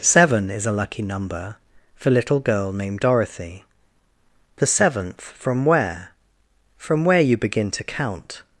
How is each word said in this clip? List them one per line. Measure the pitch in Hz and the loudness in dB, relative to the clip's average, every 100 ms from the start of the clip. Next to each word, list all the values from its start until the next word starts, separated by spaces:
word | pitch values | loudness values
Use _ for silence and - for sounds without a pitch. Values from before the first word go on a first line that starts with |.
"Seven | - 170 170 113 98 | 6 6 6 4 0
is | 101 | -4
a | 110 | -2
lucky | 104 101 - | -2 -4 -4
number | 101 98 95 85 92 - _ - _ | -6 -6 -6 -8 -10 -14 _ -20 _
for | _ 139 | _ 2
little | 123 - 143 | 2 2 0
girl | 131 104 98 | 0 -2 -2
named | 98 98 101 | -4 -6 -2
Dorothy." | 127 123 101 - 85 92 _ _ _ _ _ _ _ _ _ | 2 2 0 -6 -14 -14 _ _ _ _ _ _ _ _ _
"The | _ | _
seventh | - - 196 117 90 - | 0 4 2 2 -8 -12
from | - - 131 127 | -20 -6 -2 0
where?" | 139 160 98 87 90 _ _ _ _ _ _ | 2 2 2 -6 -16 _ _ _ _ _ _
"From | _ - 156 | _ -2 0
where | 170 180 | 4 4
you | 143 113 | 4 2
begin | 107 - 101 | 0 -2 -2
to | - | -4
count." | - - 131 87 - - _ _ | -10 -6 -6 -6 -12 -20 _ _